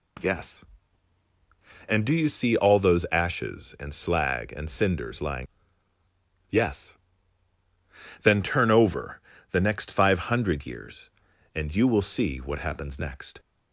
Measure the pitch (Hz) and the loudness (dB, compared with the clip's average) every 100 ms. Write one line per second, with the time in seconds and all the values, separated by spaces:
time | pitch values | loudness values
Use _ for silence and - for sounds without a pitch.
0 | _ - 90 87 - - - - _ _ | _ -4 -2 0 -2 -4 -10 -20 _ _
1 | _ _ _ _ _ _ _ - - 110 | _ _ _ _ _ _ _ -20 -2 0
2 | 107 165 151 - 123 110 101 101 95 87 | 2 2 2 2 2 4 6 6 6 2
3 | 85 82 87 - 55 50 - - 73 - | 2 0 0 -4 -8 -10 -16 -12 -4 -2
4 | - 85 69 64 57 - 78 - 101 80 | 0 0 0 -4 -8 -8 -2 0 0 0
5 | 58 - 76 65 65 _ _ _ _ _ | -6 -6 -6 -6 -10 _ _ _ _ _
6 | _ _ _ _ _ 104 98 - - _ | _ _ _ _ _ 0 0 -4 -10 _
7 | _ _ _ _ _ _ _ _ _ - | _ _ _ _ _ _ _ _ _ -20
8 | - - - 104 95 135 113 110 107 71 | -20 0 2 2 0 0 6 6 6 2
9 | - - _ - _ 92 98 104 - - | -10 -16 _ -20 _ 0 0 0 -4 2
10 | 98 92 - 120 104 76 64 57 52 - | 2 2 0 -2 0 -2 -6 -12 -14 -18
11 | - _ _ _ _ 80 76 85 127 110 | -20 _ _ _ _ -6 -4 0 2 4
12 | 98 - 98 65 65 73 - 69 73 - | 2 0 0 -4 -6 -6 -6 -8 -8 -6
13 | 76 67 - - _ _ _ | -8 -8 -10 -10 _ _ _